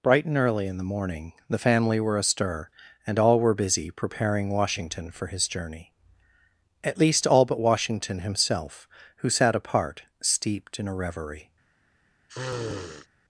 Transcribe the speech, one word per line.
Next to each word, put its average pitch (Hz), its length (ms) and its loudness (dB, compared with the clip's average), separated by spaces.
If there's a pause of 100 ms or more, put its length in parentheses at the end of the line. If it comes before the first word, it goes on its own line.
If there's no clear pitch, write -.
Bright 139 220 4
and 156 100 -2
early 117 300 2
in 92 140 -4
the 92 40 -4
morning 92 500 -4 (140)
the 117 120 -2
family 113 420 4
were 110 180 0
astir, 92 540 -2 (340)
and 104 140 -2
all 113 220 6
were 117 140 4
busy 90 360 -2
preparing 104 580 -2
Washington 90 640 -4
for - 160 -10
his 92 220 -4
journey 82 440 -10 (880)
at - 160 -4
least 160 300 4
all 131 180 8
but 127 140 -2
Washington 107 640 0
himself, 98 680 -4 (300)
who 131 120 -2
sat 117 240 4
apart, 95 500 -2 (200)
steeped - 560 -4
in 104 80 -4
a 95 80 -4
reverie. 82 560 -8 (1800)